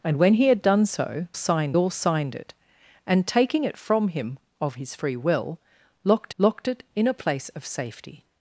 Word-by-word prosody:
And 155 -3 0
when 185 +7 +7
he 260 +4 +4
had 250 -6 +5
done 200 +2 +5
so, 175 -4 -4
signed 160 -3 0
all 180 +2 +3
signed 155 -7 -1
it, - - -13 0.5
and 185 0 +3
taking 260 +5 +2
it 260 - -4
from 215 -1 +1
him, 135 - -6 0.2
of 145 -3 -2
his 130 0 -9
free 140 -4 -4
will, 160 +4 -2 0.4
locked 215 +3 +1
locked 210 +5 +2
it 250 -2 -4
in 215 +4 +2
a 260 - +1
place 145 - -4
of 150 - -14
safety. 120 -6 -9
175 Hz, 195 wpm, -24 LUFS, 145-215 Hz, 0.5 s, when